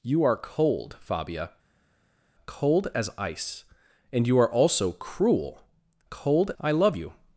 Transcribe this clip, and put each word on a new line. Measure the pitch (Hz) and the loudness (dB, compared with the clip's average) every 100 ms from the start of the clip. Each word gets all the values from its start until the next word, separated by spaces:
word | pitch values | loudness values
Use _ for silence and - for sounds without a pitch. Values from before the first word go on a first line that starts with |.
You | 117 156 | 0 2
are | 139 113 | 2 0
cold, | - - 156 90 57 - | -4 0 2 2 -4 -16
Fabia, | - 87 78 82 82 _ _ _ _ _ _ _ _ _ - | -6 -4 -4 -8 -8 _ _ _ _ _ _ _ _ _ -20
cold | - 143 170 202 | -2 2 2 0
as | - 107 - | -4 -6 -6
ice: | 95 - - - _ _ _ _ _ | -8 -8 -12 -14 _ _ _ _ _
and | 127 120 | -2 2
you | 127 | 4
are | 120 | 4
also | 120 165 - 92 | 4 2 2 -2
cruel: | - - - 214 151 69 - _ _ _ _ _ | -4 -14 0 2 2 -2 -10 _ _ _ _ _
cold | - 143 151 196 - | -6 0 2 0 -2
I | 151 | -2
love | 156 202 | 2 2
you." | 117 80 - _ | 0 -10 -14 _